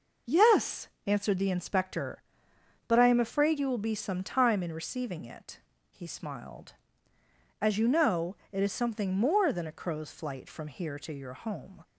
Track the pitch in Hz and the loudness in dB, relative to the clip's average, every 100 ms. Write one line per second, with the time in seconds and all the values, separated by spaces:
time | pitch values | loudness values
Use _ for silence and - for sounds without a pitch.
0 | _ _ - 320 466 359 - - - _ | _ _ 0 6 8 6 2 -12 -16 _
1 | - 202 - 190 196 180 - 190 185 165 | 0 0 2 0 0 -2 0 0 0 -4
2 | 131 - _ _ _ _ _ _ _ 233 | -6 -8 _ _ _ _ _ _ _ 6
3 | 247 240 233 - 302 294 277 240 220 214 | 6 6 2 2 2 2 0 -2 -2 -4
4 | - 180 190 - 240 202 175 160 - 247 | -4 -6 -2 2 2 2 -2 -6 -6 -6
5 | 247 165 117 - - - _ _ _ _ | -6 -6 -8 -14 -16 -20 _ _ _ _
6 | 170 - 156 131 - - - _ _ _ | -12 -10 -8 -8 -10 -14 -18 _ _ _
7 | _ _ _ _ _ _ 214 202 226 311 | _ _ _ _ _ _ 0 2 2 4
8 | 277 170 170 - _ 196 196 - 240 214 | 4 2 -2 -8 _ -2 -2 0 -4 -2
9 | 196 190 247 392 370 175 160 - 180 156 | -2 2 2 4 2 0 -6 -6 -4 -4
10 | 151 - 151 135 - - 151 - 165 143 | -6 -8 -8 -8 -10 -10 -10 -6 -6 -6
11 | - 143 131 127 226 185 139 175 - | -8 -10 -10 -8 -6 -8 -10 -18 -20